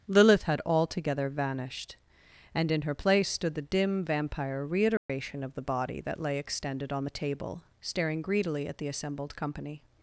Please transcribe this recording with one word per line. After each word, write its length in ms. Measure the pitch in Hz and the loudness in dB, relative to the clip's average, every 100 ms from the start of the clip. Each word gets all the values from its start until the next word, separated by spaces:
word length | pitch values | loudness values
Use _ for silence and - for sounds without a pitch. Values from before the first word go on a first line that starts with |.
| - | 6
Lilith 360 | 196 220 202 | 8 10 8
had 180 | - 147 | 4 -2
altogether 640 | - 160 165 - 151 139 139 | 2 2 2 -2 -2 -2 -2
vanished, 640 | 143 139 131 127 - - - _ _ - - - | -2 -2 -2 -6 -10 -12 -16 _ _ -20 -20 -6
and 180 | 156 160 | 0 2
in 120 | 156 | 2
her 120 | 147 | 0
place 340 | 143 196 196 190 | 0 4 4 4
stood 260 | - 170 | -2 -2
the 60 | 156 | -4
dim 420 | 143 190 196 196 | -2 0 2 0
vampire 640 | 170 147 151 - 135 135 | 0 0 -2 -4 -4 -4
reiteration 760 | 143 180 220 220 - 135 - 147 | -2 2 2 2 -2 -6 -6 -8
of 100 | 135 | -8
the 80 | 139 | -6
body 400 | 131 127 127 135 | -2 -2 -2 -4
that 180 | 143 - | -6 -4
lay 180 | 151 143 | -2 -2
extended 540 | - - 143 135 139 | -4 -6 -4 -6 -4
on 140 | 139 | -4
the 60 | 139 | -4
table, 520 | - 147 143 - 170 - _ | -4 -4 -4 -6 -10 -14 _
staring 400 | - - 160 156 | -6 -2 -2 -2
greedily 460 | 156 202 185 147 139 | 0 0 2 -2 -4
at 100 | 139 | -4
the 100 | 143 | -6
assembled 480 | 139 147 143 143 | -4 -6 -6 -8
company. 480 | - 147 147 143 151 _ _ | -6 -6 -6 -10 -12 _ _